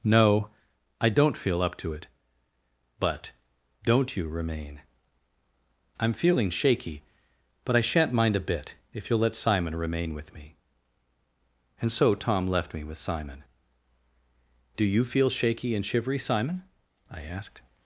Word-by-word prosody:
"No; 105 -1 +5 0.5
I 115 - +4
don't 145 +6 +4
feel 90 -2 -1
up 90 0 -1
to 80 - -5
it. 75 - -12 0.9
But - - -2 0.5
don't 130 +3 +2
you 90 -5 -3
remain. 80 -3 -7 1.2
I'm 115 0 +1
feeling 145 - +2
shaky, 85 - 0 0.6
but 125 - +1
I 120 - +6
shan't 135 +5 +3
mind 115 -3 +3
a - - +2
bit - - -5 0.2
if - - -9
you'll 115 - +3
let 115 0 +1
Simon 90 -7 +1
remain 85 0 -3
with 75 0 -12
me." 75 +1 -18 1.2
And 115 - 0
so 110 -2 +5
Tom 100 -3 -1
left 90 -1 -1
me 80 -1 -7
with 80 +1 -11
Simon. 75 -4 -4 1.3
"Do 105 - +1
you 105 +5 +2
feel 130 +2 +2
shaky 115 -1 0
and 100 -1 -2
shivery, 125 +6 -1
Simon?" 135 +10 -1 0.5
I - - -12
asked. 90 +6 -10
105 Hz, 145 wpm, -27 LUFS, 85-115 Hz, 1.3 s, I